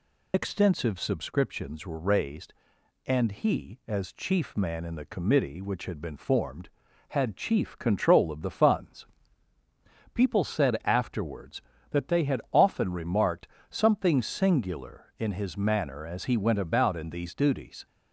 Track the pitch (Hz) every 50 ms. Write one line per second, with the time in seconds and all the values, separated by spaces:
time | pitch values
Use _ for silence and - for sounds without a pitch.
0 | _ _ _ _ _ _ - 185 - - - - 202 202 180 - - 117 98 -
1 | - - 98 80 - - - 139 139 - - - - 69 76 78 - 87 80 80
2 | 80 95 104 101 78 69 73 80 - - _ _ _ _ _ _ _ _ _ _
3 | _ - 131 127 120 107 101 - - 220 180 113 67 73 113 _ _ - 107 98
4 | 95 - - - - - 185 185 151 - - 107 95 85 82 82 85 82 82 78
5 | 73 _ - 92 87 98 135 139 92 71 71 87 98 98 98 - - - 87 76
6 | 73 85 76 - - - 135 120 - 67 73 80 90 - _ _ _ _ _ _
7 | _ _ - 143 135 113 98 - - - 226 208 120 - - _ - 120 104 92
8 | - - 180 151 95 80 76 78 78 92 - - 156 143 - 87 113 - _ -
9 | - _ _ _ _ _ _ _ _ _ _ _ _ _ _ _ _ - _ -
10 | - - _ - 247 254 - 208 143 - - - 143 131 110 - - 107 110 123
11 | 123 - - 110 90 76 65 58 - - - - _ _ _ _ _ _ - 147
12 | 135 - 175 175 156 135 139 120 - _ - 139 180 196 - - 117 92 90 87
13 | 82 85 90 104 107 90 85 85 - _ - - - _ - - - 220 214 -
14 | - 180 156 131 113 - - - 190 196 180 139 98 90 85 69 64 60 - -
15 | - _ _ _ 117 107 95 95 104 92 82 104 101 107 107 104 85 71 67 73
16 | 78 82 87 92 - - 123 110 98 113 110 101 95 80 113 120 127 110 - -
17 | 80 82 78 87 87 87 - - 143 147 127 - 62 - - - - _ _ _
18 | _ _